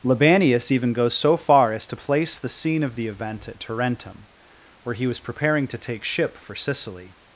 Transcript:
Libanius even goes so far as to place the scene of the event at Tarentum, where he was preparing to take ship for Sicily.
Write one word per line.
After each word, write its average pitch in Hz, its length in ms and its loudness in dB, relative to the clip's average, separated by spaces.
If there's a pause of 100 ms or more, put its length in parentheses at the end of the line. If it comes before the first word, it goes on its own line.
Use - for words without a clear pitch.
Libanius 135 680 4
even 123 220 2
goes 120 200 2
so 156 240 2
far 135 360 4
as 110 140 -6
to - 80 -8
place 139 460 -2
the 127 100 -6
scene 160 340 -2
of 123 140 -4
the 117 120 -4
event 110 420 -8
at - 100 -16
Tarentum, 117 680 -4 (560)
where 120 120 -4
he 123 120 -2
was 123 120 -2
preparing 147 480 -2
to 117 100 -10
take 113 260 -8
ship - 340 -2
for - 180 -16
Sicily. 92 640 -8 (200)